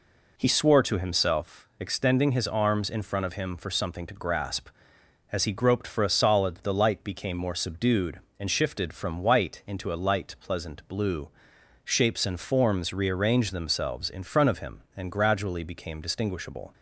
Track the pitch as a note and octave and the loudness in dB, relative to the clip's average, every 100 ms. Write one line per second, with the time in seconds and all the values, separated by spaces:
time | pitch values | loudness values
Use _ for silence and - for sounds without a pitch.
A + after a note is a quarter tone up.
0 | _ _ _ _ B2+ - D3+ C#3+ - G2 | _ _ _ _ 2 4 6 6 6 0
1 | F2+ E2+ F2+ D#2+ D#2 - _ _ F#2+ - | 0 0 0 0 -4 -18 _ _ -6 0
2 | C3 B2+ C#3+ B2+ G2 G#2+ G#2 G#2+ G2 A2 | 2 4 4 2 0 2 2 2 0 -4
3 | G2+ G2 F#2 G#2 F#2+ F2 F#2+ - F2+ F2+ | -4 -2 -2 -4 -6 -6 -6 -4 -4 -6
4 | E2+ G2 F2 E2 C2+ - - _ _ _ | -10 -6 -2 -2 -2 -6 -10 _ _ _
5 | _ _ _ G#2 - G2+ B2 A#2+ - - | _ _ _ -2 -2 2 4 2 0 0
6 | G2+ - A2+ G#2 F#2+ E2+ G#2 G2 A2 G2 | 0 2 4 4 2 -2 -2 2 2 2
7 | - F#2 G2+ F2+ F2+ E2+ F#2 E2 A#2+ A2 | -6 -6 -4 -2 -4 -4 -6 0 2 2
8 | F2 - _ _ G2 - D3+ - E2+ - | 0 -6 _ _ -4 0 0 -2 -6 -4
9 | F#2 E2+ G2 B2+ F2+ - - G2 G2 E2+ | -6 0 4 4 2 -8 -10 -6 -4 -2
10 | F#2 G2 E2 - - F2+ E2 C#2+ - G2 | 2 0 -2 -16 -4 -4 -4 -12 -8 -2
11 | G2+ E2 C#2+ _ - - _ _ - - | 0 -2 -6 _ -20 -20 _ _ -6 2
12 | A#2 - - - - C3 A#2+ F#2+ E2+ F#2 | 2 2 -4 -4 0 2 4 2 -2 -2
13 | F#2+ F#2 G#2 B2 G#2 F2+ E2 - D2 B1 | 0 2 2 2 0 -2 -4 -2 -2 -4
14 | - F#2 F#2 D#3 C#3+ F#2 C2+ G#1 _ - | -8 -8 -2 4 4 2 -8 -12 _ -8
15 | F#2 G2 G#2+ G#2 G2+ F2 E2 E2+ E2+ D#2 | -6 2 2 2 0 -4 -6 -8 -8 -8
16 | D#2 - G#2+ F2 - B1+ G1+ _ | -6 -2 -2 -2 -8 -10 -12 _